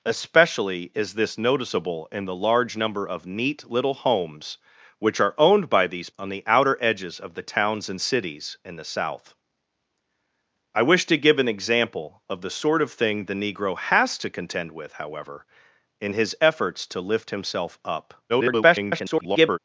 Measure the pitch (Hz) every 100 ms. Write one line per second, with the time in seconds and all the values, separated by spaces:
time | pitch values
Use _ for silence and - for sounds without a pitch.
0 | 117 113 - 160 165 - 98 90 87 -
1 | 101 104 107 - 117 139 120 92 82 82
2 | 78 104 95 90 104 120 120 110 110 101
3 | 92 90 82 101 131 151 - 120 135 123
4 | 135 107 82 76 - - _ _ - _
5 | 110 - 101 - 156 208 156 101 90 90
6 | 87 - 98 98 110 120 139 - 120 101
7 | 90 - 95 85 - - 104 107 98 92
8 | - 127 95 73 - - 95 85 78 -
9 | 82 67 - _ _ _ _ _ _ _
10 | _ _ _ _ _ _ _ 107 123 175
11 | - 156 147 139 127 101 98 117 113 90
12 | 76 _ - 95 90 - 151 156 139 -
13 | 110 104 98 98 104 95 101 85 - 190
14 | 254 - 104 - 87 92 85 80 76 -
15 | 76 76 73 73 _ _ _ _ _ _
16 | 104 104 107 - 160 156 95 - - 95
17 | 92 107 - 101 92 101 85 - 98 78
18 | _ - _ 120 127 120 165 180 202 165
19 | - 160 175 196 160 -